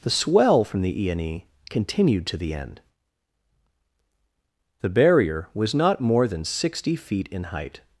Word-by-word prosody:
The - - -4
swell - - +5
from 100 - -5
the 90 +3 -3
E 90 - -1
N 85 - -5
E 80 +3 -8 0.2
continued 110 - 0
to - - -3
the 80 -2 -6
end. 70 -4 -12 2.0
The - - -2
Barrier 80 +2 +4
was 110 +3 -2
not 170 +1 +2
more 120 +1 +3
than 85 -7 -7
sixty 160 - -2
feet 100 -11 -6
in 90 -2 -9
height. 85 - -10
95 Hz, 160 wpm, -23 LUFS, 85-120 Hz, 2.0 s, swell